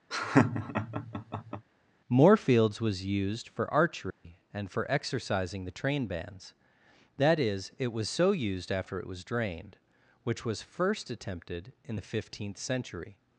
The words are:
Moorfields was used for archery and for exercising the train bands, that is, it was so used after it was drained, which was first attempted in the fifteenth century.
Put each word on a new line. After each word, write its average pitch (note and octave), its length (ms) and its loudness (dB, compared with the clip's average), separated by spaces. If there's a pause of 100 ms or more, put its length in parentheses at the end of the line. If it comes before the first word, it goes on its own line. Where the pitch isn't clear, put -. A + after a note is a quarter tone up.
(2000)
Moorfields B2 720 6
was F#2+ 240 -2
used G2+ 420 -2
for - 240 -4
archery B2 640 -2 (160)
and G#2 180 -6
for - 220 -4
exercising G2 720 -2
the F#2 80 -8
train C3+ 340 -2
bands, F2+ 480 -8 (640)
that D#3 220 4
is, G2+ 380 0
it B2 140 -2
was A2 180 -2
so F#3 220 4
used G2+ 380 -2
after F#2+ 300 -2
it - 80 -10
was F#2 160 -10
drained, F#2 540 -4 (460)
which - 200 -2
was A2 180 -4
first - 480 -2
attempted F#2 640 -8 (120)
in G#2+ 140 -6
the G2+ 60 -4
fifteenth - 560 -6
century. G#2 640 -6 (180)